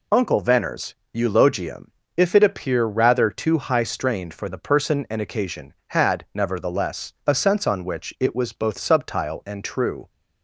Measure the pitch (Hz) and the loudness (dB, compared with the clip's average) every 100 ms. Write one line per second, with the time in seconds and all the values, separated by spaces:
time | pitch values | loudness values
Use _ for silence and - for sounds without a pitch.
0 | _ 233 254 110 92 123 82 60 - _ | _ 0 2 0 4 2 0 -8 -12 _
1 | _ 117 117 104 139 135 85 50 50 _ | _ -2 2 6 4 4 -8 -10 -18 _
2 | _ - 180 208 202 185 139 123 113 104 | _ 0 4 6 4 2 -2 0 0 4
3 | 117 123 110 - 160 160 - 123 113 - | 4 6 2 0 0 0 0 -2 -2 -2
4 | 131 104 87 - 98 90 - 143 - 143 | -2 -2 -6 -8 -10 -10 0 0 2 -4
5 | - 110 104 113 92 - 69 _ _ - | -2 -6 -4 -4 -6 -8 -14 _ _ 0
6 | 117 95 - - 95 92 87 92 85 - | 0 0 -6 -4 -2 -2 -4 -4 -4 -6
7 | - _ - 139 196 208 135 98 90 82 | -14 _ -2 0 0 0 -2 -2 -4 -8
8 | - - 131 120 120 - 110 - - 156 | -10 -4 -2 -2 -6 -2 -4 -4 0 0
9 | - 95 78 80 - 101 - - 117 71 | 0 -4 -4 -8 -8 -10 -8 -2 -2 -4
10 | 50 _ _ _ | -14 _ _ _